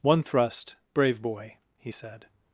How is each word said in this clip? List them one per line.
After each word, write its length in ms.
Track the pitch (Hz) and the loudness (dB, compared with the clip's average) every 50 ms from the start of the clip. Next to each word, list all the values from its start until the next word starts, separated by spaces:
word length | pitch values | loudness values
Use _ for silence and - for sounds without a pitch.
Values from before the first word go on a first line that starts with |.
"One 220 | - 139 160 165 151 | 6 6 4 4 2
thrust, 520 | - - 127 120 113 - - - - - _ _ _ _ | 2 2 2 2 2 -2 -8 -8 -8 -10 _ _ _ _
brave 280 | 143 139 131 120 107 | 2 2 2 2 -2
boy!" 360 | 113 117 110 104 110 110 - _ _ _ _ | -6 -8 -8 -8 -12 -18 -18 _ _ _ _
he 140 | _ _ 120 | _ _ -12
said. 360 | 107 - - 113 107 110 - _ _ _ _ _ | -12 -12 -14 -16 -18 -20 -20 _ _ _ _ _